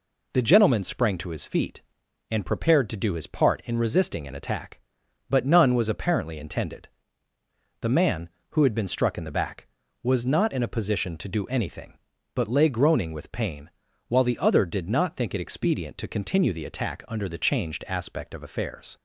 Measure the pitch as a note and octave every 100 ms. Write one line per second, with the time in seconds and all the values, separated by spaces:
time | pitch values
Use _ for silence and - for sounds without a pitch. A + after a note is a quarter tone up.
0 | _ _ _ C3 A#2 G3 F#3 A2 F#2+ -
1 | A2+ F#2 F2+ D#2+ - F3 G#2 - _ _
2 | _ _ _ A2 - G#2+ D#3+ D#3 A2+ G2+
3 | G#2 E2 - - C#3+ E2 - A#2 A#2 C#3+
4 | F#3 F2 C#2 C#2 - G2+ - - _ _
5 | _ _ _ C3+ A#2+ E3+ C3+ B2 G#2+ G#2
6 | - D3+ D#2+ D#2 D2 - F2+ A#1+ - _
7 | _ _ _ _ _ _ _ _ A2+ C#3+
8 | F3+ E2 E2+ _ _ - C#3 A2 G2 -
9 | A2+ - D#2+ E2+ D#2 - _ _ _ _
10 | B2 C3 B2 D3+ G#3+ C3 A#2+ A#2 G#2 G2+
11 | F#2 E2 F#2+ G#2 G2 C3 F2 - D2 -
12 | _ _ _ - G#2 C3 D#3 A#2 D3 D3
13 | E2 D#2 - - G#2 D2 D2 _ _ _
14 | _ B2 B2 A#2 G3+ F#3+ F2+ G2 E2+ B2
15 | E3+ - A#2 G2 E2+ - F3 B2 D#2 -
16 | G#2+ G#2 - G3 C#3 E2 D2 - G#2 D2
17 | - A2 G2 E2 - C3+ E2 D#2 - F#2
18 | - D#2 - D#2 C#2+ - E2 A#1 - -